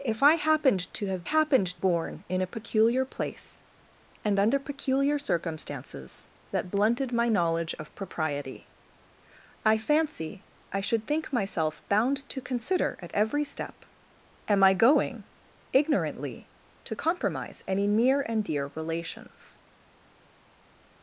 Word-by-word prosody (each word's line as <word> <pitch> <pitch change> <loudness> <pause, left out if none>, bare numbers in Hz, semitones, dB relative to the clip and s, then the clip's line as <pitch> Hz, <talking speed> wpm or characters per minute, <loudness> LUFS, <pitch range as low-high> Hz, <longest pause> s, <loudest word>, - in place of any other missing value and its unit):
If 225 -1 -1
I 295 +3 +9
happened 295 - +2
to 205 - -2
have 185 -2 -3
happened 270 - +2
born 175 -4 -1
in 185 +1 0
a 185 +4 -4
peculiar 225 +3 +2
place, 260 - -6 0.6
and 205 -2 +2
under 225 +8 +3
peculiar 275 +1 0
circumstances 155 - -3 0.2
that 180 - -2
blunted 235 +6 +2
my 235 0 +2
knowledge 165 -6 +1
of 150 - -10
propriety, 145 -8 -4 0.9
I 220 0 +6
fancy 220 - 0 0.3
I 195 - -1
should 220 +2 0
think 305 +2 -2
myself 170 -9 0
bound 260 +7 +1
to 265 - -1
consider 255 +8 -1
at 175 - -9
every 220 +9 +2
step, 285 - -4 0.6
"Am 200 -2 +4
I 190 0 +8
going, 235 +1 +3 0.5
ignorantly, 290 +2 0 0.4
to - - -4
compromise 335 +2 -2
any 195 +1 +1
near 240 +7 +4
and 225 -4 -1
dear 145 -7 -2
relations?" 165 +1 -5
220 Hz, 125 wpm, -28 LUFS, 180-275 Hz, 0.9 s, I